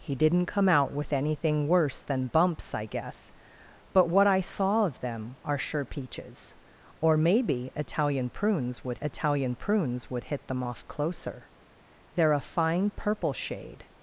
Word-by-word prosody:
He 140 Hz, -, -4 dB
didn't 170 Hz, +5 st, +3 dB
come 200 Hz, +1 st, +2 dB
out 145 Hz, -7 st, +5 dB
with 145 Hz, +1 st, -4 dB
anything 150 Hz, +1 st, +1 dB
worse 165 Hz, -6 st, +3 dB
than 130 Hz, -2 st, -1 dB
bumps, 165 Hz, +5 st, +1 dB
I 105 Hz, -, -4 dB
guess -, -, -6 dB, 0.6 s
but 185 Hz, -3 st, +6 dB
what 195 Hz, +4 st, +6 dB
I 190 Hz, -1 st, +5 dB
saw 200 Hz, +4 st, +2 dB
of 155 Hz, -9 st, -5 dB
them 120 Hz, 0 st, -6 dB
are 145 Hz, -2 st, -1 dB
sure 145 Hz, 0 st, -2 dB
peaches; 130 Hz, 0 st, -8 dB, 0.5 s
or 160 Hz, -1 st, +5 dB
maybe 160 Hz, -, +2 dB
Italian 145 Hz, -3 st, -1 dB
prunes 145 Hz, -, -1 dB
would 125 Hz, -1 st, -5 dB
Italian 145 Hz, -3 st, -1 dB
prunes 135 Hz, -, -1 dB
would 125 Hz, -1 st, -4 dB
hit 145 Hz, -, -5 dB
them 130 Hz, -1 st, -3 dB
off 120 Hz, -2 st, -6 dB
closer; 155 Hz, +4 st, -5 dB, 0.7 s
they're 160 Hz, -3 st, +5 dB
a 145 Hz, -, +2 dB
fine 170 Hz, +7 st, +1 dB
purple 210 Hz, +1 st, -1 dB
shade. -, -, -7 dB
150 Hz, 160 wpm, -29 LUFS, 130-180 Hz, 0.7 s, but